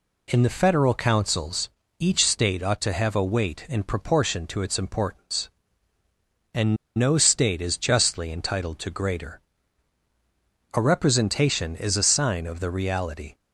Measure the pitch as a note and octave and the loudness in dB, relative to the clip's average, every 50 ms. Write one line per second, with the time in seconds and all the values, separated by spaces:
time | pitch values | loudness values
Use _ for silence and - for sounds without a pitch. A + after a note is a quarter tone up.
0 | _ _ _ _ _ - - A#2+ A#2+ A#2 - - - F#3 F3+ D3+ C#3 B2+ A#2 - | _ _ _ _ _ 0 2 2 4 2 2 2 2 4 4 4 4 2 2 2
1 | - B2 A2+ G#2+ G2+ - - F2+ D2+ E2 F2+ - - - _ _ _ _ _ _ | 2 2 2 2 2 0 -2 -4 -4 -6 -6 -6 -6 -8 _ _ _ _ _ _
2 | E3 F3+ F#3 - - - - - B2 G2+ F#2 F2+ F2+ F#2+ G#2 - - A#2+ - F#2 | 0 0 2 2 2 2 2 2 2 2 2 0 0 -2 -2 0 -2 -4 -2 0
3 | A2+ A2 G2+ G#2 F#2+ F#2+ G2+ A#2 A2 F2 - - - - C3+ A2 F#2+ - - A2 | -2 0 2 2 0 2 0 0 0 -2 -4 -8 -10 -4 -4 -4 -2 -2 -4 -6
4 | - - E3 D#3 B2 - - F#2 E2 - - G#2 F#2+ F#2 - - F#2+ - - A#2 | 0 0 2 2 2 0 -4 -6 -8 -6 -4 -4 -4 -4 -4 -4 -6 -4 -2 -4
5 | G#2 F2+ - _ _ _ - - - - _ _ _ _ _ _ _ _ _ _ | -4 -4 -6 _ _ _ -6 -6 -6 -8 _ _ _ _ _ _ _ _ _ _
6 | _ _ _ _ _ _ _ _ _ _ - B2 A2 G#2+ G#2+ - _ _ _ A2+ | _ _ _ _ _ _ _ _ _ _ -2 0 2 2 0 0 _ _ _ 0
7 | B2 C3 D#3+ D3+ - - - - C#3 G#2+ F2+ E2 F2 F2 E2+ - - - B2 A#2 | 2 4 4 4 4 2 4 4 2 0 0 -2 -4 -4 -4 -4 0 2 2 4
8 | - - - - E2+ E2 D#2+ F2 - - G2+ F#2+ F2+ E2+ E2 - - F#2+ E2+ - | 2 0 0 -4 -8 -6 -8 -8 -6 -4 -4 -4 -4 -6 -8 -8 -10 -8 -6 -4
9 | F#2+ G2 F2+ E2 - D2 - - _ _ _ _ _ _ _ _ _ _ _ _ | -4 -2 -4 -4 -8 -12 -16 -18 _ _ _ _ _ _ _ _ _ _ _ _
10 | _ _ _ _ _ _ _ _ _ _ _ _ _ _ - A#2 A2 C3+ F3 - | _ _ _ _ _ _ _ _ _ _ _ _ _ _ -2 2 2 2 2 4
11 | - D3+ A#2+ B2 A2 G2 - - D3 C#3 - - F#2 D#2+ E2+ - - G#2 G2 G#2 | 2 2 4 4 2 0 2 2 0 0 0 -2 -4 -6 -6 -4 -4 -2 0 2
12 | F#2+ - - - D3 B2+ G2 E2+ E2+ E2+ E2 E2+ F#2 F2 F2 F#2+ F#2+ F#2+ F#2 F#2 | 2 2 2 2 0 0 -2 -2 -4 -8 -6 -6 -6 -4 -2 -2 -2 0 0 -2
13 | F#2 E2 D#2 D#2 D2+ - - _ _ _ | -2 -4 -8 -10 -14 -14 -16 _ _ _